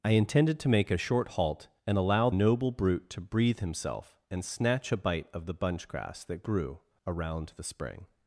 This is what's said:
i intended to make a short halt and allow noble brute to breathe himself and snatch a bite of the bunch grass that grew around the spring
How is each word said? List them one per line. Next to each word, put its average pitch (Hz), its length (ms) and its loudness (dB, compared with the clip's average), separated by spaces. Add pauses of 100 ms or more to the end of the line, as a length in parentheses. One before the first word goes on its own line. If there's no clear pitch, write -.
i 110 80 2
intended 147 500 4
to 139 80 0
make 107 200 4
a 92 80 2
short 120 340 -2
halt 78 380 -2 (180)
and 101 120 2
allow 101 320 4
noble 117 420 4
brute 95 400 0
to - 100 -10
breathe 113 380 2
himself 78 580 -6 (140)
and 90 120 -4
snatch 120 480 -2
a 120 60 0
bite 87 340 -2
of 85 140 -8
the 90 80 -6
bunch 87 340 -4
grass - 360 -10
that 85 180 -10
grew 82 380 -2 (260)
around 80 500 -6
the - 80 -14
spring 62 440 -10 (180)